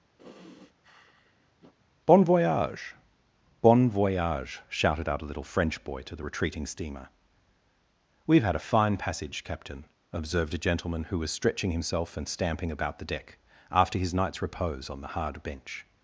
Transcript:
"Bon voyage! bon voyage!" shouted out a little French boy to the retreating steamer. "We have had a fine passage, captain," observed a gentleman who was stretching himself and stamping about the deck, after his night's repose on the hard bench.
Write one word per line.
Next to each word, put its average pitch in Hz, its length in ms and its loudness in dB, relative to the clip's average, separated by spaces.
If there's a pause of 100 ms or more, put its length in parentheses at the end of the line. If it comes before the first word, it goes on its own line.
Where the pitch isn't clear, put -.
(2000)
"Bon 185 200 8
voyage! 165 720 0 (640)
bon 120 280 8
voyage!" 90 800 0
shouted 78 400 0
out 73 140 -2
a - 20 -10
little 73 200 -10
French 82 400 -2
boy 69 180 -10
to 85 140 -14
the 73 80 -10
retreating 76 420 -4
steamer. 71 460 -10 (1160)
"We 160 120 6
have 120 60 6
had 87 120 2
a - 100 -6
fine 107 300 4
passage, - 480 -8
captain," 73 400 -10 (260)
observed 82 440 -2
a 82 140 -2
gentleman 85 360 -2
who 87 140 -4
was 80 120 -4
stretching - 420 -2
himself 82 440 -4
and 76 100 -6
stamping 82 460 -4
about 76 280 -6
the - 100 -12
deck, - 260 -8 (340)
after 92 280 2
his 90 160 -2
night's 90 260 -2
repose 80 480 -4
on 69 140 -10
the 71 100 -12
hard 78 300 -6
bench. - 420 -12 (200)